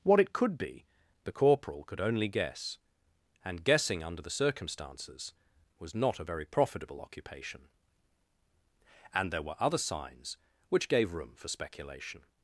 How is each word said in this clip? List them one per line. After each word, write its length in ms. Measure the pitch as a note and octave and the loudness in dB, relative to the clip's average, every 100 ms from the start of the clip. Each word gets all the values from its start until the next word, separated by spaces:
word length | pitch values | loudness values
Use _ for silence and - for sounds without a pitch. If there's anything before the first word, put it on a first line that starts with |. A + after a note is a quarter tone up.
What 160 | F#3 G3+ | 8 8
it 140 | F#3+ | 6
could 240 | - A#3+ D3+ | 4 2 2
be 280 | D2 C2 _ _ _ _ | -6 -6 _ _ _ _
the 80 | - | -10
corporal 520 | - C#3 C#3+ - D2 | 4 6 6 2 -10
could 180 | - - | -8 -2
only 260 | G#2 A#2 G#2+ | 0 2 2
guess, 520 | G2+ D#2 - - - _ _ _ _ _ _ | 0 -2 -4 -12 -12 _ _ _ _ _ _
and 180 | F#2+ F2 | -8 -2
guessing 400 | E2+ D3+ - F2+ | 4 4 4 -2
under 180 | D#2+ E2+ | -4 -8
the 80 | D2 | -8
circumstances 1040 | - C#3+ - E2 - C#2+ C2+ - B1+ - _ _ _ _ _ | 0 0 0 -8 -8 -12 -12 -14 -12 -14 _ _ _ _ _
was 140 | E2+ | -8
not 260 | A2 B2+ - | 0 0 0
a 40 | |
very 240 | E2 E2 D2+ | -6 -6 -2
profitable 540 | - C#3 - D2+ C#2+ | 2 2 0 -12 -12
occupation. 680 | - - - C#2 - - - _ _ _ _ _ _ _ _ _ _ _ _ - - | -14 -16 -14 -14 -12 -14 -20 _ _ _ _ _ _ _ _ _ _ _ _ -20 -4
And 200 | G2 F#2+ | -2 0
there 100 | E2 | -2
were 140 | D2+ D#2 | -4 0
other 180 | C3 E3 | 0 0
signs 600 | - D#2+ C2+ A#1+ - - _ _ _ | -2 -6 -8 -14 -16 -16 _ _ _
which 200 | F3+ - | 0 4
gave 240 | B2+ G#2 | 2 2
room 220 | E2 B1 A#1+ | -2 -8 -12
for 120 | E2+ | -10
speculation. 760 | - C#2+ - C#2+ C#2 - - _ _ | -8 -10 -10 -12 -12 -12 -14 _ _